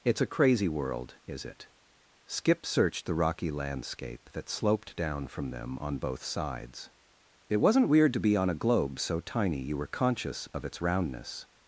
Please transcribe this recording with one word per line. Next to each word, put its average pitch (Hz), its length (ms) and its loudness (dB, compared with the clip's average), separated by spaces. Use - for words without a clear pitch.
"It's 120 180 2
a 127 40 4
crazy 127 420 4
world, 65 480 -4
is 67 180 -8
it?" - 220 -14
Skip - 400 0
searched - 400 0
the 87 80 -2
rocky 80 380 0
landscape 69 840 -6
that - 160 -8
sloped - 460 0
down 73 320 -2
from 67 240 -6
them 62 280 -8
on 71 200 -2
both 65 240 -4
sides. 62 640 -6
It 104 80 2
wasn't 214 320 4
weird 156 240 6
to 120 60 0
be 104 160 4
on 92 140 4
a 85 60 2
globe 78 440 2
so 85 200 -2
tiny 87 420 0
you 71 160 -2
were 73 80 -2
conscious - 640 -2
of 69 180 -6
its - 160 -6
roundness. 85 680 -2